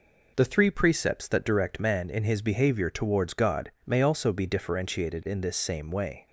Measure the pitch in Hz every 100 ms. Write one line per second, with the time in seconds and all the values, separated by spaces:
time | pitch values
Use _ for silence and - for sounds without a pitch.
0 | _ _ _ - 127 - 202 - 170 160
1 | - - - - - 104 90 - 110 98
2 | 87 95 107 107 110 101 139 113 85 -
3 | 110 101 90 - 110 73 - _ - 123
4 | 143 156 120 95 92 98 - 90 90 -
5 | 82 82 85 98 92 - - 82 76 95
6 | 92 64 _